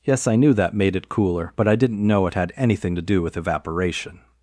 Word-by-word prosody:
"Yes, 135 -2 +1
I 115 - +3
knew 140 +5 +6
that - - 0
made 95 -2 +1
it 95 - -6
cooler, 85 -5 -2
but 110 - +1
I 105 - +5
didn't 110 -4 0
know 100 -3 +3
it 85 - -5
had 90 -2 -2
anything 105 -9 -1
to 85 - -4
do 95 +2 0
with 85 -1 -6
evaporation. 85 +1 -4
100 Hz, 245 wpm, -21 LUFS, 90-110 Hz, -, knew